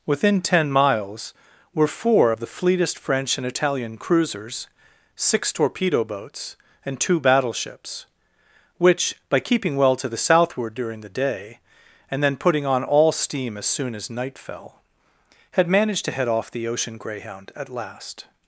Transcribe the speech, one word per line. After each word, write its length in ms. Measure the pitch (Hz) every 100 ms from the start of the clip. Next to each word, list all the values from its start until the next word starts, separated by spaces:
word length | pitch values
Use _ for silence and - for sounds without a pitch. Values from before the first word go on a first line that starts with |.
Within 360 | - 147 208 202
ten 300 | - 175 151
miles 640 | 135 139 113 101 110 - _ _ _ _
were 120 | 160 151
four 440 | - 233 214 117
of 100 | 110
the 80 | 117
fleetest 500 | - 180 180 170 -
French 400 | - 135 135 -
and 80 |
Italian 520 | 127 - 147 139 117 113
cruisers, 720 | - 170 156 104 110 - - _ _ _ _
six 360 | - - 220 -
torpedo 540 | - 139 - 185 139
boats, 500 | 110 101 117 - - - _ _
and 160 | - 135
two 180 | - 170
battleships, 880 | 127 135 127 107 117 117 - - - _ _ _ _ _ _ _
which, 400 | 175 175 - - _
by 120 | 135
keeping 340 | - 233 175
well 220 | 139 135 131
to 100 | 123
the 100 | 113
southward 560 | - 165 170 - 117
during 280 | 113 117 110
the 80 | 107
day, 500 | 95 135 101 104 120 _ _ _ _ _
and 140 | 139
then 140 | 143 139
putting 280 | 180 151
on 200 | 143 127
all 260 | 131 147 160
steam 460 | 151 - 143 127 104
as 100 | -
soon 260 | - 131
as 160 | 107 -
night 300 | 117 131 -
fell, 420 | - 95 - _ _ _ _ _ _ _ _
had 140 | - 170
managed 380 | 190 214 196
to 80 | -
head 160 | 127 120
off 200 | 113 -
the 180 | 120 113
ocean 300 | 120 - 110
greyhound 540 | 117 104 110 98 95 147
at 120 | 139
last. 600 | 123 101 - - - - _